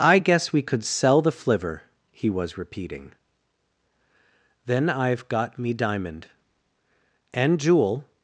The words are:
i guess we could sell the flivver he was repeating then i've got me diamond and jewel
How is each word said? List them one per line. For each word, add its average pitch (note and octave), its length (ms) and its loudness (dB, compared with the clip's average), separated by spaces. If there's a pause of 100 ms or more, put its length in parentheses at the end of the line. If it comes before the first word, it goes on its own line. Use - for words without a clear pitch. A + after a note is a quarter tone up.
i E3+ 160 6
guess F3 380 2
we D3+ 80 2
could B2 240 -4
sell C#3 360 4
the D#3 100 0
flivver F2 520 -2 (300)
he A2+ 160 -2
was F2+ 280 -4
repeating D2+ 560 -12 (1500)
then B2+ 220 0
i've B2+ 400 -2
got A#2 320 -4
me A#2+ 140 -4
diamond G2 540 -6 (1040)
and C#3+ 260 0
jewel C#3+ 480 2 (160)